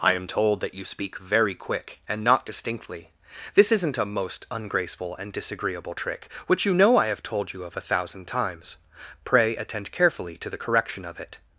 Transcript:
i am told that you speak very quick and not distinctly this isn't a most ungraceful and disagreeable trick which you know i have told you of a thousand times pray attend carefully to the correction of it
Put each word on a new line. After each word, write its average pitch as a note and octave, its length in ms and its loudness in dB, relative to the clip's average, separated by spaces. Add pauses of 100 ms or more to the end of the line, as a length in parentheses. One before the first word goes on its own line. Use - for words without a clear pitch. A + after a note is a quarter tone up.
i F#2 100 4
am F#2 120 -2
told G#2+ 360 2
that F#2+ 120 -4
you F#2+ 100 -10
speak - 360 -8
very G2+ 340 2
quick - 460 -8 (100)
and G#2+ 140 -4
not A#2+ 200 4
distinctly G2+ 680 -10 (420)
this G3+ 180 8
isn't F3 280 2
a G#2+ 60 2
most G2+ 440 -4
ungraceful F#2+ 680 -4
and G2 140 -10
disagreeable F#2 640 -6
trick - 380 -8 (160)
which - 180 2
you G3 100 2
know G3+ 220 6
i A#2 120 4
have G#2+ 140 -4
told G2+ 300 -2
you F#2 120 -10
of E2+ 120 -10
a - 60 -6
thousand F2+ 440 -2
times F#2+ 520 -4 (480)
pray A2+ 320 4
attend G#2+ 340 -6
carefully F2+ 460 2
to G#2 120 -6
the F#2+ 60 -6
correction A2+ 480 0
of F2 160 -10
it - 200 -12 (180)